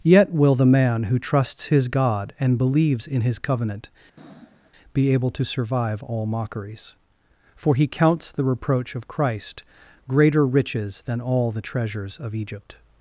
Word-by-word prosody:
Yet 185 Hz, +4 st, +7 dB
will 145 Hz, -4 st, +5 dB
the 135 Hz, +1 st, +3 dB
man 130 Hz, -3 st, +4 dB
who 125 Hz, +4 st, 0 dB
trusts 135 Hz, 0 st, -1 dB
his 140 Hz, -5 st, +3 dB
God 125 Hz, -6 st, -1 dB
and 130 Hz, -3 st, +2 dB
believes 130 Hz, -1 st, +1 dB
in 130 Hz, -4 st, -2 dB
his 120 Hz, -1 st, -1 dB
covenant, 115 Hz, -4 st, -4 dB, 1.1 s
be 135 Hz, -1 st, +3 dB
able 130 Hz, -1 st, +1 dB
to 135 Hz, -, -3 dB
survive 120 Hz, -4 st, -3 dB
all 115 Hz, -4 st, -5 dB
mockeries; 110 Hz, -1 st, -7 dB, 0.6 s
for 150 Hz, -2 st, +1 dB
he 150 Hz, +1 st, +3 dB
counts 160 Hz, +3 st, +1 dB
the 140 Hz, -, -3 dB
reproach 130 Hz, 0 st, -1 dB
of 120 Hz, -3 st, -10 dB
Christ 130 Hz, -, -3 dB, 0.4 s
greater 150 Hz, +2 st, +4 dB
riches 120 Hz, -7 st, -2 dB
than 120 Hz, -2 st, -4 dB
all 125 Hz, -1 st, 0 dB
the 110 Hz, 0 st, -7 dB
treasures 105 Hz, -4 st, -6 dB
of 110 Hz, -1 st, -9 dB
Egypt. 105 Hz, -2 st, -10 dB
125 Hz, 155 wpm, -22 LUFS, 110-140 Hz, 1.1 s, Yet